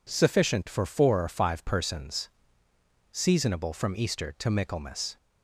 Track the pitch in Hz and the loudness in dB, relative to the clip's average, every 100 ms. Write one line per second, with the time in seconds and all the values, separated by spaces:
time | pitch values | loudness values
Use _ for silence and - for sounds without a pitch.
0 | - - 156 202 170 101 - - 95 - | -8 2 4 4 2 0 -2 -4 -4 4
1 | 139 101 85 - 90 82 - 92 - 87 | 4 4 0 0 0 0 -2 -2 -2 -6
2 | 73 - - _ _ _ _ _ _ _ | -6 -8 -8 _ _ _ _ _ _ _
3 | _ - - 180 120 87 85 - 107 92 | _ -2 2 4 2 0 -4 -2 -4 -2
4 | 117 - 73 - 120 104 95 82 71 - | -4 -4 -8 -4 0 0 0 -6 -8 -8
5 | - - _ _ | -8 -10 _ _